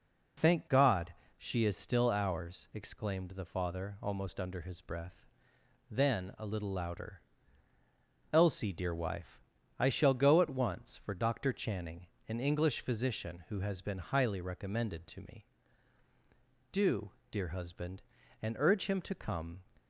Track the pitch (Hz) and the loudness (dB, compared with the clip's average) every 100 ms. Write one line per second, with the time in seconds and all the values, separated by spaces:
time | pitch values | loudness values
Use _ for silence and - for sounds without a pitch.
0 | _ _ _ - 165 175 - 131 139 95 | _ _ _ 4 4 4 4 6 6 6
1 | 85 - - _ - 120 110 98 - 123 | 0 -10 -20 _ -2 2 2 2 0 2
2 | 120 104 98 85 87 87 - 107 - - | 4 4 2 0 -4 -10 -10 -10 -8 -4
3 | 104 95 90 92 92 95 90 92 98 101 | -2 -2 -4 -8 -4 -2 -2 -2 -6 -6
4 | 104 98 98 - 92 90 85 90 - 85 | -4 -2 -4 -4 -6 -6 -8 -10 -8 -8
5 | 85 - - _ _ _ _ _ _ 110 | -8 -14 -20 _ _ _ _ _ _ 0
6 | 139 101 92 95 107 107 101 95 87 87 | 2 2 -4 -8 -4 -2 -2 -2 -4 -6
7 | 87 92 _ _ _ - _ _ _ _ | -10 -12 _ _ _ -20 _ _ _ _
8 | _ _ _ 156 170 - 104 90 90 82 | _ _ _ 6 6 4 -2 -2 -2 0
9 | 82 87 - - _ _ _ - 170 - | -2 -4 -10 -20 _ _ _ 0 0 4
10 | 143 127 139 165 170 131 113 113 - - | 2 4 6 6 4 0 -2 -2 -10 -12
11 | - 92 113 - 135 123 - 95 85 85 | -8 -2 -2 0 -4 -2 -2 -2 -4 -10
12 | 87 _ - 117 139 151 156 - - 110 | -16 _ -6 -2 0 2 2 0 -4 -2
13 | 127 - 87 85 - 101 101 95 - 95 | -2 -2 -8 -10 -8 -4 -2 -4 -6 -6
14 | - 139 123 98 90 90 95 110 117 82 | -2 0 0 0 -4 -6 -4 -2 -2 -6
15 | 80 - - - - _ _ _ _ _ | -10 -14 -12 -16 -20 _ _ _ _ _
16 | _ _ _ _ _ _ _ 190 196 113 | _ _ _ _ _ _ _ 2 2 2
17 | 104 _ _ 104 87 92 85 - 87 95 | -4 _ _ -2 -2 -2 -6 -6 -6 -6
18 | - _ _ - 113 113 151 202 - 196 | -14 _ _ -6 -4 2 2 4 2 -2
19 | - - - 87 80 87 - _ | -2 -6 -2 -4 -4 -10 -16 _